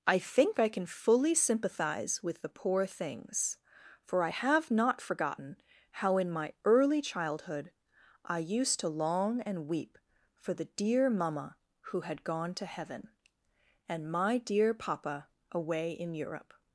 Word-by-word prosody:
"I - - +7
think 260 - +3
I 220 - +6
can 210 -4 -5
fully 245 - +4
sympathize 220 - +2
with 170 -2 -5
the 155 - -7
poor 190 +2 0
things, 190 - -3 0.5
for 180 -1 +1
I 165 - 0
have 305 - +2
not 235 +2 +3
forgotten - - -4 0.3
how 190 -2 +2
in 185 -1 0
my 160 -3 -4
early 275 +7 +6
childhood 160 - -5 0.5
I 170 -1 -3
used 220 +11 +2
to 175 - -1
long 180 +9 0
and 190 -8 -6
weep 165 -1 -4 0.4
for 185 - -5
the 160 -1 -6
dear 245 +6 +2
mamma 165 -9 -2 0.3
who 185 - -2
had 155 -3 -8
gone 165 +1 -3
to - - -5
heaven, - - -10 0.8
and 160 -2 -6
my 195 +8 +2
dear 220 -1 +3
papa 145 -9 -5 0.2
away 165 -1 -2
in 170 +1 -7
Europe." 150 -2 -8
185 Hz, 150 wpm, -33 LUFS, 165-225 Hz, 0.8 s, I